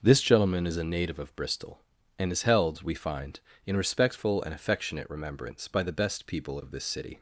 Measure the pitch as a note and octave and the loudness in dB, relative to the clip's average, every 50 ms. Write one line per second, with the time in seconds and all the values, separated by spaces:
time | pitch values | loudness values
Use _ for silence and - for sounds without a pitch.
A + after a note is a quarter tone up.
0 | - G#2 C3+ - - - B2 G#2+ G#2 F#2 F#2 F2+ F2 E2+ E2 E2+ E2 D#2+ E2+ E2+ | 10 8 8 8 8 6 6 6 6 4 2 2 0 0 -2 -2 -2 -2 0 0
1 | F2 E2 D2+ D2 C#2+ - _ - D2 - - - - D#2 D#2+ - _ _ _ _ | 0 0 -2 -6 -8 -10 _ -8 -6 -6 -6 -8 -10 -14 -14 -18 _ _ _ _
2 | _ _ _ - F#2+ F2+ F2+ - - A#2+ A#2 G#2 F2 D#2+ D2+ - - E2 D#2 - | _ _ _ -4 -2 -2 -2 0 4 4 6 6 4 2 -2 -4 -6 -6 -6 -4
3 | - D#2+ D2 C#2 C#2+ C#2+ - - _ _ - _ _ G2 G2 G2 F#2 - - - | -4 -6 -4 -4 -6 -10 -12 -16 _ _ -20 _ _ -2 -2 0 0 -2 2 2
4 | B2+ B2 - - - G#2+ G2+ G2 - D#2 E2+ - - - G#2+ - - - D#2+ D2 | 2 2 2 -2 0 0 0 0 -2 -4 -8 -4 0 -2 -2 0 -2 -6 -6 -6
5 | C#2 - D2+ D2+ D2+ D2+ C#2+ C2 B1 A#1 - - - - - G2 F2+ F2 D#2 - | -8 -8 -8 -8 -6 -8 -8 -8 -10 -10 -10 -12 -14 -2 -2 0 0 0 -2 -2
6 | G#2 G2+ - - - - - D#2 - - C#2 C#2+ C#2+ C2 C2 C2+ - - - - | -2 -2 -2 -8 -8 -6 -6 -6 -6 -6 -8 -8 -8 -8 -10 -8 -8 -6 -8 -8
7 | C2+ C#2+ - - | -8 -10 -12 -14